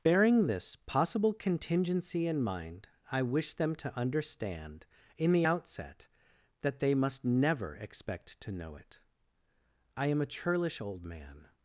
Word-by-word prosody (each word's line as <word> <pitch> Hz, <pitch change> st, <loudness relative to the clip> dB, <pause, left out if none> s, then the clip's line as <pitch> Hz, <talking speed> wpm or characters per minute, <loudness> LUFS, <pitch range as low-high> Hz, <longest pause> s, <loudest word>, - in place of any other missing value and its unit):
Bearing 210 Hz, +7 st, +7 dB
this -, -, -2 dB
possible 220 Hz, -1 st, +2 dB
contingency 180 Hz, -2 st, 0 dB
in 160 Hz, -4 st, 0 dB
mind, 90 Hz, -4 st, -5 dB, 0.2 s
I 130 Hz, 0 st, +1 dB
wish 145 Hz, +5 st, 0 dB
them 160 Hz, -1 st, 0 dB
to 140 Hz, -3 st, -8 dB
understand, 120 Hz, -, -4 dB, 0.3 s
in 160 Hz, +2 st, +3 dB
the 175 Hz, -2 st, +5 dB
outset, 165 Hz, +1 st, -1 dB, 0.5 s
that 140 Hz, -1 st, -1 dB
they 140 Hz, 0 st, +3 dB
must 135 Hz, 0 st, 0 dB
never 125 Hz, -, +2 dB
expect -, -, -9 dB
to 105 Hz, -, -8 dB
know 80 Hz, -5 st, -9 dB
it. -, -, -19 dB, 1.0 s
I 140 Hz, +2 st, 0 dB
am 145 Hz, 0 st, +2 dB
a 145 Hz, -, 0 dB
churlish 175 Hz, -7 st, -1 dB
old 95 Hz, -4 st, -8 dB
man. 75 Hz, -3 st, -14 dB
140 Hz, 145 wpm, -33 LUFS, 100-170 Hz, 1.0 s, Bearing